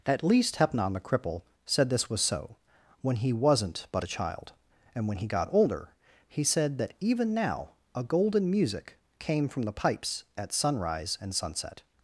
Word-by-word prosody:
At 135 Hz, 0 st, +1 dB
least 235 Hz, +6 st, +5 dB
Hepnon 125 Hz, -, +2 dB
the 95 Hz, -, -4 dB
cripple -, -, -3 dB, 0.2 s
said 140 Hz, -3 st, +3 dB
this 125 Hz, -2 st, +1 dB
was 110 Hz, -2 st, -1 dB
so, -, -, 0 dB, 0.4 s
when 130 Hz, -2 st, 0 dB
he 130 Hz, +4 st, 0 dB
wasn't 120 Hz, -, +2 dB
but -, -, -2 dB
a -, -, -5 dB
child, -, -, -6 dB, 0.4 s
and 115 Hz, -3 st, -2 dB
when 105 Hz, -1 st, -3 dB
he 110 Hz, +4 st, -5 dB
got 110 Hz, -, -1 dB
older 210 Hz, +3 st, +3 dB, 0.4 s
he 150 Hz, -, -3 dB
said 150 Hz, -1 st, +3 dB
that -, -, -3 dB
even 235 Hz, +1 st, +1 dB
now 225 Hz, -3 st, -1 dB, 0.3 s
a 125 Hz, -, -3 dB
golden 190 Hz, -, +2 dB
music 195 Hz, -3 st, -1 dB, 0.2 s
came 150 Hz, -3 st, 0 dB
from 130 Hz, -1 st, -4 dB
the 105 Hz, -2 st, -3 dB
pipes -, -, -1 dB
at -, -, -8 dB
sunrise 85 Hz, -, 0 dB
and 95 Hz, -2 st, -8 dB
sunset. 90 Hz, -4 st, -3 dB
135 Hz, 180 wpm, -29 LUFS, 110-175 Hz, 0.4 s, least